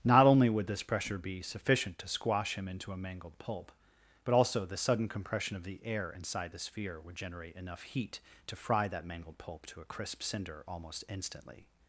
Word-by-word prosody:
Not 125 Hz, +3 st, +11 dB
only 135 Hz, -3 st, +10 dB
would 110 Hz, -4 st, +1 dB
this 100 Hz, -4 st, -2 dB
pressure 105 Hz, -1 st, -1 dB
be 95 Hz, 0 st, -7 dB
sufficient 105 Hz, -3 st, +1 dB
to -, -, -9 dB
squash -, -, +1 dB
him 95 Hz, -, -6 dB
into 95 Hz, +2 st, -8 dB
a 95 Hz, -, -7 dB
mangled 90 Hz, -3 st, -10 dB
pulp, -, -, -8 dB, 0.5 s
but 125 Hz, -, +1 dB
also 125 Hz, -3 st, +6 dB
the 100 Hz, +2 st, -9 dB
sudden 115 Hz, -3 st, +3 dB
compression 100 Hz, +1 st, -3 dB
of 95 Hz, -, -9 dB
the 95 Hz, +1 st, -10 dB
air 105 Hz, -7 st, -3 dB
inside 90 Hz, -3 st, -5 dB
the -, -, -14 dB
sphere 95 Hz, -7 st, -6 dB
would 85 Hz, +2 st, -16 dB
generate 85 Hz, -2 st, -9 dB
enough 90 Hz, -2 st, -10 dB
heat -, -, -5 dB, 0.3 s
to -, -, -6 dB
fry 105 Hz, -1 st, +2 dB
that 90 Hz, -3 st, -7 dB
mangled 85 Hz, -2 st, -11 dB
pulp -, -, -13 dB
to -, -, -12 dB
a -, -, -15 dB
crisp -, -, -7 dB
cinder 90 Hz, -8 st, -4 dB
almost 85 Hz, -3 st, -8 dB
instantly. 95 Hz, -3 st, -8 dB
95 Hz, 200 wpm, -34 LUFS, 85-110 Hz, 0.5 s, Not